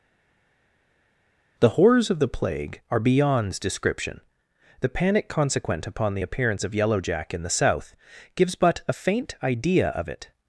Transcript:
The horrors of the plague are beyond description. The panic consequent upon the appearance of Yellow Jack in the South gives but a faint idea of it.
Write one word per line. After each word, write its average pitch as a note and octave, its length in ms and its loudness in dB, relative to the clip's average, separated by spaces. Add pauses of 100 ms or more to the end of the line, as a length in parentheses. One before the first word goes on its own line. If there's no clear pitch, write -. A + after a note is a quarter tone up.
(1600)
The A2+ 100 6
horrors A3+ 400 6
of E3+ 100 -2
the C3 80 2
plague D2+ 600 -6
are A#2 120 0
beyond B2+ 580 2
description. - 640 -4 (600)
The B2+ 80 -2
panic F#3+ 400 0
consequent C3 600 -2
upon G#2 260 -4
the F#2+ 100 -4
appearance G#2 440 -2
of G#2+ 100 -6
Yellow G#2+ 240 2
Jack E2+ 340 -4
in F2 100 -8
the E2+ 60 -8
South G2 460 0 (400)
gives F3+ 200 0
but E3+ 340 2
a - 40 -2
faint A3+ 480 -4
idea C3 480 0
of D#2+ 200 -6
it. - 220 -14 (180)